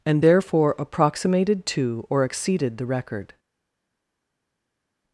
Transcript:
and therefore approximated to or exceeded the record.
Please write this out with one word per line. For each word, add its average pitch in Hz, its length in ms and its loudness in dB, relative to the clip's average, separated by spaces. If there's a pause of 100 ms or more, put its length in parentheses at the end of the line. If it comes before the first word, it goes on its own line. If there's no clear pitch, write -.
and 151 180 2
therefore 160 580 4
approximated 180 840 0
to 120 440 -4
or 139 160 2
exceeded 127 540 -2
the 127 80 -8
record. 120 480 -8 (1800)